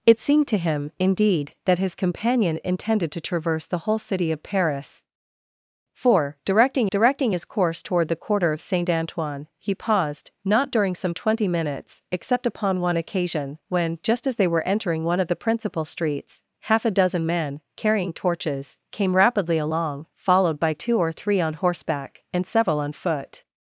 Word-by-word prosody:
It 230 -1 +8
seemed 290 +2 +3
to 215 - +3
him, 150 -4 -2
indeed, 185 -5 +2
that 180 -2 +4
his 190 -2 -1
companion 190 -2 +1
intended 185 -1 0
to 170 - -5
traverse 160 -1 -2
the 175 - -2
whole 215 +6 0
city 185 -6 -1
of 155 -1 -4
Paris; 160 -8 -2 0.9
for, 150 - +2
directing 230 +4 +4
directing 235 +5 +3
his 180 -3 -2
course 175 -5 0
toward 170 -3 0
the 165 -1 -3
quarter 190 -7 +1
of 155 - -5
Saint 175 -1 0
Antoine, 160 -3 -3
he 195 +3 -3
paused 185 -9 -1
not 220 +8 +3
during 200 -5 +2
some 175 -1 -2
twenty 220 +1 0
minutes, 160 -5 -4
except 245 +8 -1
upon 200 -5 0
one 175 -1 +1
occasion, 160 -5 -2
when, 170 -2 -1
just 235 +5 +1
as 260 - 0
they 195 - +4
were 170 -1 +2
entering 180 -5 0
one 175 +3 +1
of 180 - 0
the 175 - 0
principal 225 -8 -2
streets, 155 -3 -4 0.2
half 220 +1 +3
a 230 - +3
dozen 185 -3 +2
men, 155 -3 -2 0.2
carrying 210 -5 +1
torches, 160 -6 -3
came 190 -3 0
rapidly 190 -5 +4
along, 155 -1 -2
followed 180 -6 +2
by 160 -2 +2
two 235 +7 0
or 165 -2 +1
three 200 +3 0
on 160 -2 -1
horseback, 160 -4 -2
and 180 0 0
several 185 -10 +2
on 145 0 -3
foot. 155 -4 -5
180 Hz, 175 wpm, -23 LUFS, 160-205 Hz, 0.9 s, It